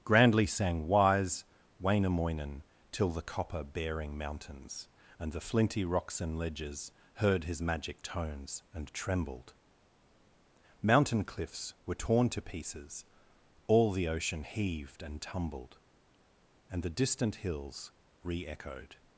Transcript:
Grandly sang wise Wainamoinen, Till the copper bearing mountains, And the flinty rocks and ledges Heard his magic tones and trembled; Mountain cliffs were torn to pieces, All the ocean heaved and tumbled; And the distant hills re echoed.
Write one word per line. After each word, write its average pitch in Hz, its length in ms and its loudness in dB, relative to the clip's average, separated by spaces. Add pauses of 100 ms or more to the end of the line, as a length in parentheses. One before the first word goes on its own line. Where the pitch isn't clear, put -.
Grandly 110 440 8
sang 82 400 0
wise 98 580 4 (340)
Wainamoinen, 82 840 2 (280)
Till 101 180 2
the 82 120 -4
copper - 420 -6
bearing 78 540 -6
mountains, 73 720 -10 (300)
And 78 120 -4
the 80 100 -6
flinty 110 440 0
rocks 87 340 -2
and 80 180 -4
ledges 76 540 -6 (240)
Heard 95 280 2
his 80 180 -6
magic 82 400 -4
tones 76 640 -8 (100)
and 76 180 -8
trembled; 71 600 -4 (1300)
Mountain 113 440 4
cliffs - 500 -10 (100)
were - 160 -4
torn 117 280 4
to - 120 -4
pieces, - 640 -12 (600)
All 113 240 6
the 92 160 0
ocean 80 360 -4
heaved 82 600 -4
and 76 180 -8
tumbled; 73 580 -6 (920)
And 90 120 -4
the 85 120 -4
distant 123 420 -2
hills 71 540 -6 (320)
re 87 240 -4
echoed. 69 520 -12 (180)